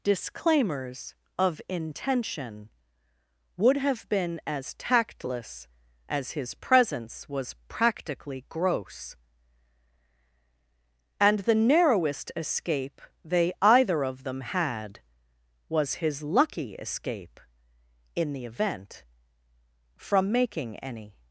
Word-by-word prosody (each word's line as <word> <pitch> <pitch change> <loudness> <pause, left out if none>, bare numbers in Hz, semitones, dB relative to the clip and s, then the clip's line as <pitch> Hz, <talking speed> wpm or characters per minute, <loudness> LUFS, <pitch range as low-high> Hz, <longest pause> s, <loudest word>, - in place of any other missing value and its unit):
Disclaimers 195 - 0 0.2
of 185 -4 +1
intention 160 - -3 0.9
would 250 +8 +5
have 275 -4 -1
been 175 -5 -1
as 140 -3 -4
tactless 125 - -1 0.4
as 140 -3 -2
his 140 -6 -5
presence 235 - +2
was 135 -2 -4
practically 145 - -1
gross; 170 - -3 2.0
and 205 0 +6
the 225 +4 +4
narrowest 220 - +4
escape 145 -3 -2 0.3
they 175 +1 +2
either 205 - +6
of 130 0 -6
them 130 -1 -5
had 120 - -3 0.7
was 155 -3 0
his 155 -3 -2
lucky 155 - +1
escape, - - -7 0.7
in 160 -3 0
the 135 -3 -6
event, 120 - -4 0.9
from 195 - +1
making 190 - 0
any. 110 -6 -10
160 Hz, 95 wpm, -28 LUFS, 130-210 Hz, 2.0 s, and